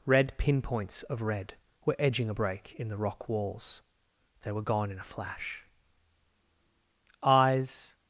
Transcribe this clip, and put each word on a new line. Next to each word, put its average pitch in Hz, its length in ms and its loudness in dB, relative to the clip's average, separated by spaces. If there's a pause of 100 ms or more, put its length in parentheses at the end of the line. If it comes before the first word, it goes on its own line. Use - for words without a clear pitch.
Red 135 320 4
pinpoints 123 640 0
of 120 180 -6
red 107 340 -4 (300)
were 151 140 2
edging 127 300 2
a 107 40 -2
break 98 440 -4
in 113 140 -6
the 104 80 -6
rock 104 320 -4
walls. 104 540 -4 (580)
They 110 100 -6
were 104 100 -4
gone 107 320 0
in 92 80 -12
a 90 40 -14
flash. - 600 -10 (1600)
Eyes? 131 720 4 (140)